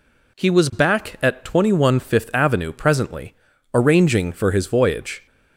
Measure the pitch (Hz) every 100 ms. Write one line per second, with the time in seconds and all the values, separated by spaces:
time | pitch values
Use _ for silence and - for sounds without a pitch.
0 | _ _ _ _ 185 180 151 - 151 214
1 | - - 131 - - 170 208 180 135 127
2 | - 117 - 123 147 107 80 - 151 143
3 | 107 - - _ _ _ _ 123 131 170
4 | 175 113 87 - 101 98 87 120 117 62
5 | - - _ _ _